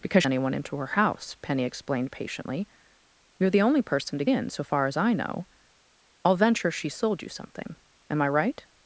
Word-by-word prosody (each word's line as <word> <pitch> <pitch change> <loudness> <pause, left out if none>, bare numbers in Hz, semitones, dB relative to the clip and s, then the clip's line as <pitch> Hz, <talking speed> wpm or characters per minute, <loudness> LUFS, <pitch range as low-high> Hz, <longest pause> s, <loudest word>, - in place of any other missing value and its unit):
"Because 190 -3 +4
anyone 130 0 +1
into 140 - -6
her 135 -2 -5
house," 210 +5 +1
Penny 135 -3 -1
explained 130 +1 -4
patiently. 200 +3 -6 0.7
"You're 190 0 +3
the 200 0 +5
only 265 +5 +5
person 145 - -2
to - - -1
in 250 -2 +2
so 145 - -5
far 140 -1 +1
as 140 +2 -4
I 230 +7 +3
know. 195 -3 -4 0.8
I'll 185 +1 +6
venture 215 -4 +4
she 155 - -4
sold 215 +5 -2
you - - -10
something. - - -12 0.3
Am 150 0 0
I 140 - +3
right?" 155 - 0
170 Hz, 190 wpm, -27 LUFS, 140-210 Hz, 0.8 s, I'll